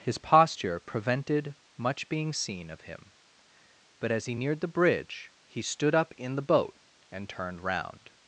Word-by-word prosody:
His 120 - -2
posture 160 - +5
prevented 140 - -2 0.2
much 125 +3 -3
being 155 -1 -2
seen 95 - -4
of 80 - -14
him, - - -16 0.9
but 115 - -2
as 110 -1 -1
he 125 - -4
neared 145 +6 -2
the 180 - -2
bridge 170 0 +1
he - - -9
stood 150 +2 +1
up 160 0 +2
in 125 +1 -7
the 140 - -2
boat 140 - +2 0.3
and 95 +2 -11
turned 90 -2 -8
round. 95 0 -5
125 Hz, 165 wpm, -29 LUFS, 100-155 Hz, 0.9 s, posture